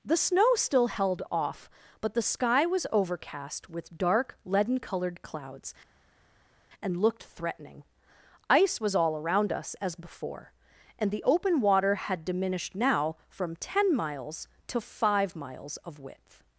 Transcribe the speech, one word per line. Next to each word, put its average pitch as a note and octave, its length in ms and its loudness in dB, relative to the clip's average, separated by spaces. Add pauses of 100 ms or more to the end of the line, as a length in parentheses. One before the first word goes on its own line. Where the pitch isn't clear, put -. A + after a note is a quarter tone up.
The C#4 140 2
snow G#4 380 4
still B3+ 320 2
held F#3+ 340 0 (100)
off, D#3 380 -4 (320)
but G#3+ 140 -4
the A3+ 80 2
sky B3+ 420 2
was F4 280 -2
overcast E3+ 760 -2
with E3 300 -10
dark, G3 460 0
leaden G#3 340 2
colored F3+ 440 -4
clouds, C#3 520 -12 (1040)
and F3+ 220 -2
looked A3+ 220 2
threatening. C#3+ 600 -8 (640)
Ice E4+ 320 4
was G#3 140 0
all E3 220 2
around F3 360 0
us - 300 -6
as F3+ 140 -4
before; - 560 -10 (460)
and G#3 120 0
the G#3 140 -4
open E4 360 4
water G3 340 4
had F3 300 -4
diminished F#3 500 -2
now F#3 420 0 (120)
from E3+ 280 -6
ten G4 380 0
miles D3+ 520 -4 (200)
to B3 120 -4
five G3+ 560 0
miles C#3+ 440 -10
of D3 200 -14
width. - 460 -18 (140)